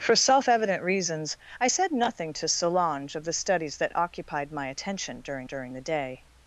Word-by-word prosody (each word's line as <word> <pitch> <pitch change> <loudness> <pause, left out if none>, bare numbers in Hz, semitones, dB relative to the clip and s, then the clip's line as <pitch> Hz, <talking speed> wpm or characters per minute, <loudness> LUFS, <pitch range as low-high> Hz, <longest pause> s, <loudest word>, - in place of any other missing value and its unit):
For 230 - +5
self 265 +4 +7
evident 220 -6 +3
reasons 170 -5 -1 0.2
I 250 - +4
said 365 +9 +3
nothing 235 - -1
to 160 +2 -5
Solange 160 -4 +1
of 155 - -9
the 165 - -3
studies 160 -4 0
that - - -1
occupied 170 -4 -3
my 145 -3 -6
attention 190 +8 -6
during 135 -3 -9
during 130 -1 -9
the 130 - -11
day. 135 -3 -4
165 Hz, 185 wpm, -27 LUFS, 145-195 Hz, 0.2 s, self